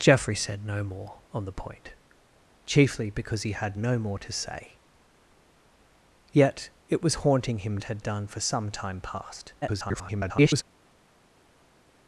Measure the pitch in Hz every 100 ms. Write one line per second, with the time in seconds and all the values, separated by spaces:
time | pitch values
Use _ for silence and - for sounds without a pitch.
0 | - 131 - 104 - 101 104 104 101 95
1 | 98 - - 117 95 - - - - -
2 | _ - _ _ _ _ - 143 139 -
3 | 110 110 - 107 110 98 107 101 120 120
4 | 107 98 - - - - - - _ _
5 | _ _ _ _ _ _ _ _ _ _
6 | _ _ - 147 135 - - - - 160
7 | 165 - 147 135 123 113 104 101 - 107
8 | - 104 104 113 - 117 104 104 98 92
9 | - - - - - - 131 98 - -
10 | 98 104 95 - 147 147 - _ _ _
11 | _ _ _ _ _ _ _ _ _ _